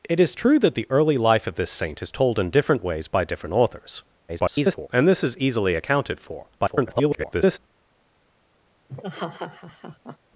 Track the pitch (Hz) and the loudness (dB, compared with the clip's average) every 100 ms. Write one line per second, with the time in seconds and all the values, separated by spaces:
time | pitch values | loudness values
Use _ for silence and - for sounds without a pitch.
0 | - 170 175 - 240 302 214 - 107 131 | -2 2 2 2 2 4 4 0 0 2
1 | 156 139 113 110 - 92 87 - 85 76 | 2 4 4 4 0 -4 -4 -2 -6 -6
2 | - - 131 107 90 131 - 135 90 80 | -12 0 0 2 2 0 2 0 0 -4
3 | 78 98 85 87 85 101 117 - - - | -2 -2 -2 -6 -2 2 2 0 -14 -16
4 | _ _ _ 82 92 - 147 - - 123 | _ _ _ -2 -2 2 0 -2 -2 2
5 | 160 190 139 117 131 113 95 82 - 143 | 4 4 0 0 -2 2 0 0 0 -2
6 | - - - 71 - _ 101 - 120 - | -2 -8 -10 -14 -16 _ -2 0 -2 0
7 | 147 - - 110 190 - _ _ _ _ | 0 0 -4 2 2 0 _ _ _ _
8 | _ _ _ _ _ _ _ _ _ 135 | _ _ _ _ _ _ _ _ _ -14
9 | 196 - 170 - 160 - 165 _ 175 - | -14 -10 -12 -10 -14 -14 -20 _ -20 -20
10 | - 160 _ | -20 -20 _